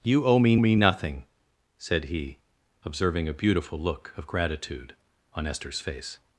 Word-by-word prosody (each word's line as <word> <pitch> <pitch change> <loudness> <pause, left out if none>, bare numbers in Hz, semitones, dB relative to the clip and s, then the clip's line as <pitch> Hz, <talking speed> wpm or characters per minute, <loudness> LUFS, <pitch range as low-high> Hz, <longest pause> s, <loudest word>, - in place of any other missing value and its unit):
You 135 +5 +3
owe 125 -1 +6
me 115 -1 +6
me 110 -1 +5
nothing," 90 - +2 0.5
said - - -2
he, 75 -4 -7 0.5
observing 85 +1 -2
a 75 - -5
beautiful 95 +2 -1
look - - -5
of - - -12
gratitude 85 -3 -5 0.4
on 75 - -5
Esther's 75 - -6
face. - - -10
85 Hz, 150 wpm, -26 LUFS, 75-110 Hz, 0.5 s, owe